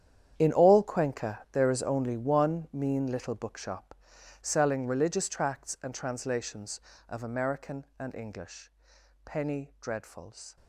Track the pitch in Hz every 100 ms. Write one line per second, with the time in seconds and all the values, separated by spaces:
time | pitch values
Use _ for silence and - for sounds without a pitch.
0 | _ - _ - 156 - 180 208 202 -
1 | 147 - 113 104 - 139 131 127 - 135
2 | 123 117 123 147 151 165 160 143 139 135
3 | 135 123 - 110 110 - - 92 _ -
4 | _ - - - - 160 147 135 123 127
5 | 160 190 - - 147 135 - - 135 -
6 | 135 123 131 120 - 107 104 - - -
7 | - 113 117 120 131 139 - 139 - _
8 | 135 - 113 101 85 - - _ _ _
9 | _ _ - 160 147 143 139 _ - 98
10 | - - 92 - - -